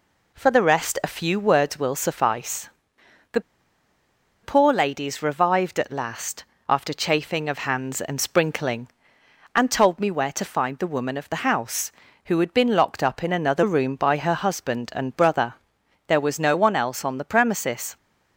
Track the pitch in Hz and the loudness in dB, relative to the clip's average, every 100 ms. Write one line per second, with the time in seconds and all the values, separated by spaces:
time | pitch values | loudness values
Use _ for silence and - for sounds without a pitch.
0 | _ _ _ - 269 247 175 160 - - | _ _ _ 0 2 4 4 2 0 -6
1 | - - 170 202 208 151 143 151 135 139 | -6 -4 -2 0 2 4 2 -2 -4 -2
2 | - - 120 110 - - - _ _ _ | -4 0 0 0 -6 -12 -12 _ _ _
3 | _ _ _ - - _ _ _ _ _ | _ _ _ -6 -6 _ _ _ _ _
4 | _ _ _ _ - 285 285 233 143 139 | _ _ _ _ 0 4 4 4 0 -2
5 | 143 135 151 143 175 185 185 - - 139 | -8 -4 -4 2 2 2 0 -2 -4 -6
6 | 120 113 - - - _ - 139 - 147 | -8 -8 -10 -12 -18 _ -2 0 0 -6
7 | - 156 - 165 151 139 - 131 131 139 | 0 0 0 -4 -4 -4 -4 -4 -4 -8
8 | - 139 - 180 160 - 143 117 123 _ | -6 -6 0 2 2 -2 -4 -4 -10 _
9 | _ _ _ _ _ 233 247 - 202 170 | _ _ _ _ _ 0 0 4 4 4
10 | 208 160 135 - 190 165 127 139 180 139 | -4 -2 -4 -4 -4 -2 -2 -2 -4 -4
11 | 127 139 - 160 269 170 113 - - _ | -4 -6 -6 -4 -2 -2 -4 -6 -8 _
12 | - _ - 170 170 247 247 196 147 - | -20 _ -2 0 2 2 4 4 2 0
13 | 135 - 170 180 180 143 214 156 131 135 | -2 -2 -2 0 0 2 2 2 0 0
14 | 143 147 160 170 196 - - 120 120 - | 0 0 0 0 -2 -2 -6 -6 -6 -6
15 | 131 - 165 151 120 - _ _ _ _ | -6 2 2 2 -4 -6 _ _ _ _
16 | - 156 147 139 151 156 214 175 123 127 | 0 0 0 0 0 4 2 2 -2 -4
17 | 139 131 147 226 240 196 135 117 - - | -6 -6 0 2 2 0 -4 -6 -10 -14
18 | _ _ _ | _ _ _